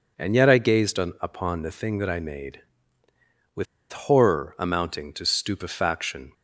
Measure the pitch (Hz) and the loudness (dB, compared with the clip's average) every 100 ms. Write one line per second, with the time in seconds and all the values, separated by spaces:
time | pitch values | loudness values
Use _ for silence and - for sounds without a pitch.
0 | _ - 90 117 135 127 113 110 104 - | _ -8 0 4 6 6 6 4 2 -2
1 | 87 - 87 - 90 85 80 - 110 104 | -4 -6 -10 -6 -4 -4 -6 -8 -6 -4
2 | 98 87 78 71 69 - _ _ _ _ | -4 -4 -8 -10 -12 -16 _ _ _ _
3 | _ _ _ _ _ - 95 _ _ - | _ _ _ _ _ -10 -10 _ _ -14
4 | - 139 113 78 67 - 87 87 85 - | 4 6 6 4 -4 -6 -2 -2 -2 -6
5 | 73 - - - - 98 87 - 87 82 | -12 -6 -4 -4 -4 -8 -8 -2 -2 -2
6 | - 69 65 _ | -8 -10 -16 _